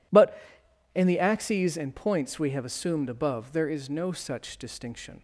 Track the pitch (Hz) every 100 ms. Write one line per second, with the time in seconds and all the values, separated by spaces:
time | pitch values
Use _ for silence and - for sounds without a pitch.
0 | _ 196 - - - - _ _ _ 185
1 | 185 175 180 220 - 202 180 160 139 -
2 | 214 190 127 - 147 139 120 - 180 160
3 | 131 120 147 123 120 160 156 151 131 151
4 | 185 170 - 123 - - 123 - 123 -
5 | - 92